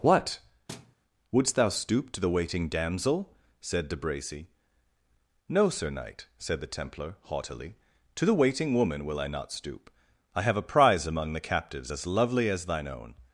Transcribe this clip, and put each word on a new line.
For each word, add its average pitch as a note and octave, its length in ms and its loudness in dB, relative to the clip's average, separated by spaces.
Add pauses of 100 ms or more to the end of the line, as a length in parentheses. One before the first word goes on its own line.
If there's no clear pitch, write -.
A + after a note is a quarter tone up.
"What! - 380 4 (920)
wouldst C3 240 2
thou A#2 120 4
stoop A2+ 440 -2
to - 80 -8
the F#2 100 2
waiting F2 380 0
damsel?" F2+ 680 -2 (240)
said E2+ 280 -2
De E2+ 80 -4
Bracy. D2 540 -6 (1000)
"No, G3 200 4
Sir D#2+ 220 -2
Knight," B1+ 380 -10 (100)
said E2 220 -2
the C#2+ 80 -10
Templar, D2+ 560 -8
haughtily. C#2 500 -8 (400)
"To - 120 0
the G#3+ 120 4
waiting C3+ 380 4
woman D#2 280 2
will D2 160 -4
I C#2+ 60 -2
not C#2+ 260 -6
stoop. - 380 -12 (460)
I F#2 80 0
have G#2+ 140 2
a G2 40 -2
prize G2+ 460 6
among D#2 260 -2
the D#2 60 -4
captives C#2+ 520 -4
as D2 160 -8
lovely A#2 440 2
as F2+ 160 -2
thine D#2 240 -4
own." A#1 260 -12 (180)